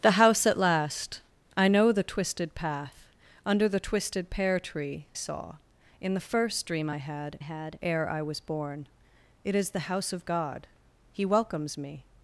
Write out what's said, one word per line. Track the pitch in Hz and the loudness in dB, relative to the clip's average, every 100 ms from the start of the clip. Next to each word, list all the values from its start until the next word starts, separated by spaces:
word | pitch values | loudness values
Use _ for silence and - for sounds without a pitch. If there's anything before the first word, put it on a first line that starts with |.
The | 226 | 6
house | 190 226 220 226 | 8 8 8 2
at | - | 4
last: | 185 160 151 - - - _ _ _ | 4 4 0 -6 -10 -12 _ _ _
I | - 190 | 2 4
know | 202 226 | 6 6
the | 202 | 4
twisted | - - 180 - 170 | 0 -2 -4 -4 -6
path | - 165 143 143 - - _ - - | -4 -4 -4 -8 -14 -20 _ -20 -8
Under | 202 202 214 | 0 2 4
the | 196 | 2
twisted | - 208 - 190 175 | 0 -2 -2 -6 -6
pear | - 190 185 | -2 0 0
tree: | - 156 143 147 147 | -2 -8 -6 -8 -12
saw | - - 147 165 156 _ _ _ _ | -12 -8 -8 -10 -16 _ _ _ _
In | 185 | -4
the | 190 | -4
first | - 233 233 - - | 0 0 0 -4 -4
dream | 165 156 | -4 -2
I | 147 | -4
had | 139 147 147 - | -6 -8 -8 -10
had | 147 156 156 - | -10 -8 -10 -6
ere | 175 165 156 | -2 0 0
I | 156 | -2
was | 151 151 | -4 -6
born. | - 156 147 147 143 _ _ _ _ _ | -6 -4 -4 -8 -12 _ _ _ _ _
It | 196 202 | -2 0
is | 190 | 0
the | 185 147 | -4 -2
house | 190 190 | -4 -2
of | 180 - | -8 -4
God. | 170 151 127 - _ _ _ _ | -2 -2 -8 -14 _ _ _ _
He | - 190 | -4 2
welcomes | 208 226 160 151 - | 4 2 -4 -4 -6
me. | 143 143 - - | -10 -12 -18 -20